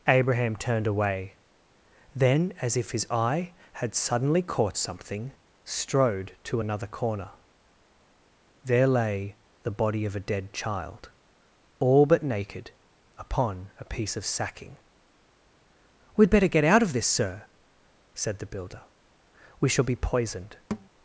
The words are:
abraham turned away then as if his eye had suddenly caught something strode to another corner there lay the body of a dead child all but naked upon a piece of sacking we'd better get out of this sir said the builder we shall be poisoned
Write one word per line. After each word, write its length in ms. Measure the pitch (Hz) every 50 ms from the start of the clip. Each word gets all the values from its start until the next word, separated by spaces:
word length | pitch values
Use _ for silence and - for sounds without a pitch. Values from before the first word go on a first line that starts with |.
| _
abraham 480 | - 131 131 127 131 123 120 123 113 110
turned 320 | 101 - 127 117 110 107
away 480 | 110 101 101 104 101 98 95 95 95 - _ _ _ _ _ _ _ _ _ _ _ _ _ - - _
then 380 | 127 135 123 135 156 170 - - -
as 160 | - 120 -
if 160 | 127 117 -
his 140 | - 110 - -
eye 420 | 120 117 113 120 135 170 185 - - _ - - -
had 200 | - - 113 -
suddenly 480 | - - - 123 120 127 143 156 180
caught 340 | 180 - - - 113 95 -
something 580 | - - - 90 85 - - 101 104 117 135 - _ _ _ _ _ _
strode 720 | - - - - - - 139 131 120 101 95 95 95 - _ _
to 140 | - -
another 300 | 117 107 107 107 104 117
corner 440 | - - - 127 113 107 101 90 - - - _ _ _ _ _ _ _ _ _ _ _ _ _ _ _ _ _ _ _ _ _ _ _ _ _
there 240 | 131 123 120 131
lay 500 | 135 131 120 113 110 101 98 98 98 - _ _ _ _ _ _
the 80 | 117
body 340 | 101 101 110 107 104 107 107
of 100 | 104 98
a 140 | 101 98 -
dead 240 | 107 98 98 101 -
child 580 | - - 113 104 92 82 76 - - - - _ _ _ _ _ _ _ _ _ _ _ _ _ _
all 260 | 131 127 131 143 147
but 180 | 143 170 165 156
naked 480 | 139 117 101 101 - - - - - _ _ _ _ _ _ _ _ _
upon 540 | - - _ - 139 127 107 95 90 95 98 - -
a 60 | -
piece 300 | - - - 110 98 -
of 100 | 104 95
sacking 520 | - - - 113 98 - - - - - - _ _ _ _ _ _ _ _ _ _ _ _ _ _ _ _ _ _ _ _ _ _ _ _ _ _ -
we'd 160 | - 214 180
better 160 | - 208 190
get 180 | 170 - 156 147
out 180 | 156 190 226 233
of 100 | 180
this 140 | 127 120 -
sir 400 | - - - 113 95 90 101 - _ _ _ _ _ _ _ _ _ _ _ _ _ _
said 240 | - - 113 101 98
the 80 | 107
builder 360 | 98 - 98 90 92 - - - _ _ _ _ _ _ _ _ _ _ - - - - -
we 100 | 151 135
shall 160 | - - 127
be 120 | 131 123
poisoned 640 | - - - - 123 120 107 - 92 90 107 - - _ _ 214 - - - _ _